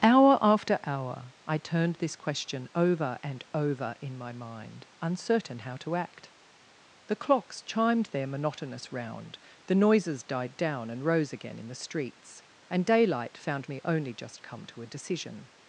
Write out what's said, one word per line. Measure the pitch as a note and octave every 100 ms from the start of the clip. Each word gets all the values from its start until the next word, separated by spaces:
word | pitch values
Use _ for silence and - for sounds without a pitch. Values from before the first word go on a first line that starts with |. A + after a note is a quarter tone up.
Hour | A3+ C4 C4+ C#4
after | G#3+ G#3+ - G3+
hour | - C#3 B2+ B2 B2 -
I | - D#3
turned | - E3+ E3+ E3
this | D#3+
question | - - C#3+ - C3+ B2+
over | E3+ F3 E3+ C#3 B2
and | D3 B2+ -
over | D#3 D3 C3 A#2 A#2
in | C#3 B2+
my | B2
mind, | A#2+ A#2 A2+ G#2+ A#2 - _
uncertain | E3 F3+ - A3+ - A#2+
how | B2+
to | B2+ -
act. | F3 F3 - - - - _ _ _ - _
The | -
clocks | G#3+ - C4+ - -
chimed | - A3 A3+ A#3 G#3+
their | C#3
monotonous | C3+ C#3 D3+ - C#3 B2 -
round, | B2+ A#2 A2 A2 - - - -
the |
noises | F#3+ G#3 A3 F3 C3+
died | - C3 B2+ -
down | E3 C3+ A2+
and | A#2+
rose | D3 E3 D3
again | - A2+ E2+
in | A2+
the |
streets, | B2+ - E3 B2+ - - - _ _ -
and | F3+
daylight | F3+ A3+ A3 C3 A#2 -
found | - C#3 C3
me | C3+
only | - D#3+ C3+
just | A2+ A#2 -
come | - A#2 G#2+
to | -
a | A#2
decision. | D3 - E3+ B2 A2 C3 _